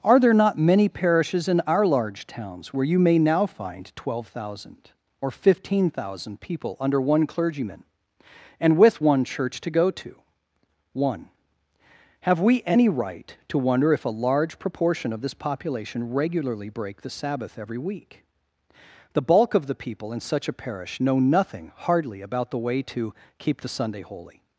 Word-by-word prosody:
Are 235 +6 +8
there 245 -3 +6
not 215 -1 +5
many 185 +6 +5
parishes 170 -1 +1
in 175 -2 +3
our 185 +7 +4
large 115 - 0
towns 90 -7 -12
where 135 0 0
you 170 +5 +2
may 170 -2 +6
now 160 +5 +4
find 95 - -11
twelve 115 -1 -6
thousand 105 -4 -12 0.3
or 135 - -3
fifteen 190 +3 +2
thousand 100 -2 -9
people 170 -2 -7
under 135 +1 +1
one 150 +3 +3
clergyman, 145 - -4 0.8
and 160 -1 +5
with 215 -5 +7
one 145 -4 +4
church 130 0 -5
to 170 - -6
go 165 +3 +3
to - - -10 0.8
one 135 -4 -3 0.9
Have 180 -1 +2
we 235 +6 +4
any 240 -1 +6
right 200 - -5
to 165 - -1
wonder 130 +3 +3
if 150 - +1
a 115 -1 -4
large 140 +6 0
proportion 170 -9 -2
of 110 - -9
this 140 -2 -4
population 125 - -6
regularly 135 -8 -2
break 105 -2 -9
the 130 - -10
Sabbath 145 -3 -7
every 115 +2 -8
week? 190 +6 -9 0.9
The - - +1
bulk 195 - +5
of 190 -9 +2
the 135 - -3
people 110 -3 -10
in 120 - -6
such 145 +4 -4
a - - -7
parish 100 -8 -9
know 130 0 +2
nothing 165 +10 +1
hardly 165 - -1
about 125 +5 -5
the 125 - -3
way 120 +3 -2
to 120 -5 -6 0.3
"keep - - -3
the - - -8
Sunday 105 -3 -5
holy." - - -16
140 Hz, 170 wpm, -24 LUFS, 115-170 Hz, 0.9 s, Are